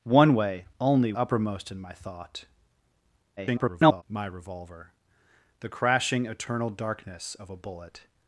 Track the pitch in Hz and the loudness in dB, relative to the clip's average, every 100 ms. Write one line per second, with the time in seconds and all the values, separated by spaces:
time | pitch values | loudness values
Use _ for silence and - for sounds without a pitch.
0 | 113 131 151 117 104 92 - _ 131 139 | 6 8 8 6 2 -4 -14 _ 2 4
1 | 117 104 123 117 107 98 - 95 90 90 | 2 0 -2 0 -2 -6 -10 -12 -14 -14
2 | 101 87 87 - - _ _ _ _ _ | -14 -14 -14 -16 -20 _ _ _ _ _
3 | _ _ _ - 98 120 120 87 156 90 | _ _ _ -8 -4 -2 -2 4 4 4
4 | - 107 101 90 90 90 87 85 85 _ | -8 -8 -6 -10 -12 -14 -14 -18 -20 _
5 | _ _ _ _ _ _ 110 - 123 127 | _ _ _ _ _ _ -14 0 2 2
6 | - 123 120 113 - 117 117 101 110 110 | 2 -2 -2 -8 -6 -4 -4 -4 -6 -6
7 | - 87 - - 95 92 101 87 85 - | -10 -14 -14 -14 -16 -14 -12 -14 -16 -20
8 | _ _ | _ _